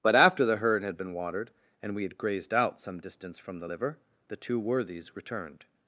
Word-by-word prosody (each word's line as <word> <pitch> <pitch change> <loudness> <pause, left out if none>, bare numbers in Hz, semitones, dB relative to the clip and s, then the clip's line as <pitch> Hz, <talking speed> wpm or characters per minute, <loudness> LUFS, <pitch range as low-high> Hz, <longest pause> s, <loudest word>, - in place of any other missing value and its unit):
But 110 - +5
after 185 0 +9
the 110 -1 +3
herd 110 -1 +2
had 100 -4 -5
been 95 0 -8
watered 85 0 -5 0.3
and 105 -1 -6
we 105 - -4
had 95 - -7
grazed 100 -3 -3
out - - +3
some 90 -3 -10
distance 90 +1 -13
from 95 -3 -11
the 85 - -10
liver, 85 - -5 0.3
the - - -9
two 120 -1 -3
worthies 110 -7 -3
returned. - - -9
100 Hz, 215 wpm, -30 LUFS, 90-110 Hz, 0.3 s, after